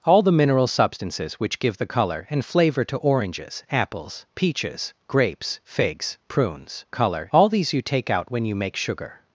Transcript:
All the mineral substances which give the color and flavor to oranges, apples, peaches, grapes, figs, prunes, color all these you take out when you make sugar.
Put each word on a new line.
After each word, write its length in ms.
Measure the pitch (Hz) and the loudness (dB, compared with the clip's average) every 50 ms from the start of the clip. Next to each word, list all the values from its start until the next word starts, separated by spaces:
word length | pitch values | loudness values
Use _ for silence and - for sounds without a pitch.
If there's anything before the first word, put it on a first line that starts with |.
| _ | _
All 200 | 160 175 208 196 | 6 6 6 6
the 80 | 190 | 6
mineral 340 | 175 156 147 139 135 131 127 | 6 6 6 6 4 4 2
substances 680 | 120 - - 113 101 - - 104 90 - - 85 78 - | 2 4 2 2 2 2 -6 -8 -8 -6 -6 -8 -8 -4
which 240 | - 110 101 - _ | -4 -4 -4 -4 _
give 180 | - 120 98 | -2 -2 -2
the 80 | _ - | _ -8
color 400 | - - 123 107 87 82 78 - - | -2 0 0 0 0 -2 -8 -8 -4
and 120 | 147 143 120 | -4 -4 -4
flavor 400 | - - 170 170 160 131 139 117 | 0 2 2 2 2 2 0 -4
to 120 | - 139 | -2 -4
oranges, 640 | - - 143 139 131 107 92 82 - - - - - - _ | -2 0 2 2 2 0 -4 -6 -10 -12 -12 -14 -16 -8 _
apples, 560 | 147 131 104 - - 101 - 95 - - - _ _ | 0 0 0 -2 -4 -12 -12 -12 -16 -18 -20 _ _
peaches, 600 | - 190 180 147 - - 90 64 - - - _ _ _ | -2 -2 -2 0 -4 -8 -8 -8 -10 -12 -12 _ _ _
grapes, 520 | - - 135 127 98 - _ - - - - _ | -2 0 2 2 2 -2 _ -10 -10 -10 -10 _
figs, 540 | - - - 113 92 78 - - - - _ _ | -6 -2 -2 -2 -2 -2 -6 -10 -12 -12 _ _
prunes, 580 | _ - 147 127 95 78 65 65 - - - - _ | _ 0 0 0 0 -2 -8 -14 -16 -18 -18 -18 _
color 400 | - - 120 101 87 80 80 - - | -2 0 0 0 0 -4 -4 2 6
all 140 | 156 196 | 6 6
these 260 | 214 214 208 165 - - | 6 4 0 -2 0 -2
you 80 | 135 | -2
take 280 | - - 143 131 120 - | -2 0 -4 -2 0 0
out 220 | 107 92 85 - | -2 -2 -2 -2
when 140 | 123 120 113 | -4 -4 -2
you 100 | 110 104 | -2 -2
make 200 | 101 98 95 - | -2 -4 -4 -4
sugar. 460 | - - - 101 - - - - - _ _ | -6 -6 -6 -6 -8 -10 -14 -14 -20 _ _